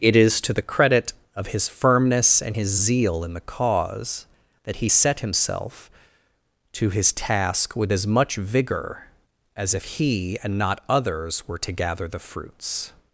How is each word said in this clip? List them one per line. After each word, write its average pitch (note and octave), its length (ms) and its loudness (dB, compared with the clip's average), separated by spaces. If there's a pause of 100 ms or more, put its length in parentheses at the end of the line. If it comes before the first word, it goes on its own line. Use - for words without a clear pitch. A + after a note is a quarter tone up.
It A2 140 4
is A2 260 8
to - 120 -2
the - 100 -2
credit C3 500 2 (220)
of G2+ 120 -6
his - 220 0
firmness B2+ 720 4
and A2+ 160 -6
his G#2 140 -2
zeal G2 540 0
in E2+ 100 -8
the E2+ 80 -10
cause G#2 840 -4 (380)
that G#2+ 140 -8
he A2+ 120 -2
set - 340 4
himself - 720 -4 (840)
to G#2+ 180 0
his G2 220 2
task - 640 -2
with G#2+ 160 -2
as G2+ 160 0
much A#2+ 300 0
vigor G#2+ 680 -4 (520)
as G2 160 -2
if F#2 140 -4
he, G#2 580 -2
and G2+ 160 -4
not G2+ 300 -2
others, E2+ 580 -2
were E2+ 120 -10
to - 120 -8
gather F2 380 -4
the F2 100 -10
fruits. - 760 -10 (200)